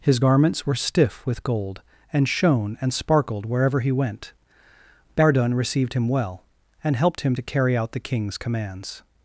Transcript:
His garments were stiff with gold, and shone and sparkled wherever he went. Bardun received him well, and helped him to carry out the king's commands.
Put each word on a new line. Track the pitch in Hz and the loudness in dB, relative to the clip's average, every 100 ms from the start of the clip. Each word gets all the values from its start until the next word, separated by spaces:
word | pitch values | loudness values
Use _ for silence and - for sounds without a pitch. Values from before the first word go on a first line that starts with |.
His | - 123 | 2 4
garments | 131 135 160 - | 4 6 4 2
were | - | -4
stiff | 127 - - 127 - - | -4 -2 2 2 0 -6
with | 117 | -4
gold, | - 113 98 95 _ _ _ | -4 -4 -4 -10 _ _ _
and | 147 135 | 0 0
shone | - 180 127 101 113 | 2 4 4 0 -4
and | 131 | -4
sparkled | - - 156 - 107 | -4 0 2 2 -6
wherever | 110 123 131 135 | -4 0 2 2
he | 127 | 0
went. | 131 131 107 - _ _ _ _ _ - _ _ - | 0 -2 -6 -16 _ _ _ _ _ -20 _ _ 2
Bardun | 156 131 120 | 4 4 0
received | 123 120 139 127 | 0 -2 -2 0
him | 127 117 | 0 0
well, | 135 101 90 _ _ _ _ | 0 -4 -10 _ _ _ _
and | 156 | -2
helped | 123 175 - | 2 0 0
him | 139 | -2
to | 123 | -2
carry | - 143 127 123 | -2 0 0 0
out | 113 | -2
the | 123 | -8
king's | - 120 104 - | -6 -4 -4 -6
commands. | 113 113 104 95 95 - _ _ | -6 -4 -6 -10 -14 -18 _ _